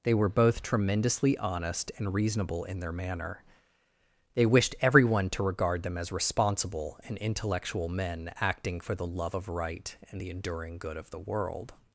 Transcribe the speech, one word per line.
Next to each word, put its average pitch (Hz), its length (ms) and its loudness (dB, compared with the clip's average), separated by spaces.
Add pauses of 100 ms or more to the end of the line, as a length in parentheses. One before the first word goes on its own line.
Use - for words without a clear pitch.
They 117 100 4
were 107 160 6
both 117 320 4
tremendously 107 760 2
honest 87 600 -4
and 98 160 -2
reasonable 98 500 0
in 92 160 -6
their 85 120 -4
manner. 87 520 -6 (880)
They 120 120 4
wished 113 360 4
everyone 120 500 6
to - 120 -2
regard 90 400 0
them 90 140 -4
as 87 140 -6
responsible 90 960 -2
and 101 100 -6
intellectual 101 720 -2
men 85 500 -4
acting 92 400 -2
for 98 160 -4
the 87 120 -4
love 87 280 -4
of 95 140 -4
right 85 480 -6 (160)
and 98 100 -8
the 90 120 -6
enduring 85 480 -8
good 80 180 -8
of 80 140 -12
the 82 80 -10
world. 92 540 -6 (200)